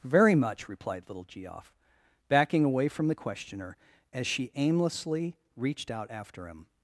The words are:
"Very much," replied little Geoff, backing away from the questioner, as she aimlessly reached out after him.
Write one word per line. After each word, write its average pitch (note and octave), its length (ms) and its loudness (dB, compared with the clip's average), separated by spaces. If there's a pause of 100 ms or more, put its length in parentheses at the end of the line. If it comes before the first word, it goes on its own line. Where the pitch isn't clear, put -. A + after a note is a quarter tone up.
"Very F#3 320 6
much," A2+ 320 2
replied F#2 400 -8
little F#2 160 -12
Geoff, F2+ 500 -14 (540)
backing D3+ 380 4
away C3+ 220 2
from D#3 200 -2
the D#3 80 0
questioner, G2 640 -10 (360)
as B2+ 120 -4
she - 300 -4
aimlessly E3 840 0 (180)
reached C3 360 -4
out A2 200 -8
after G2+ 380 -12
him. E2 180 -18 (180)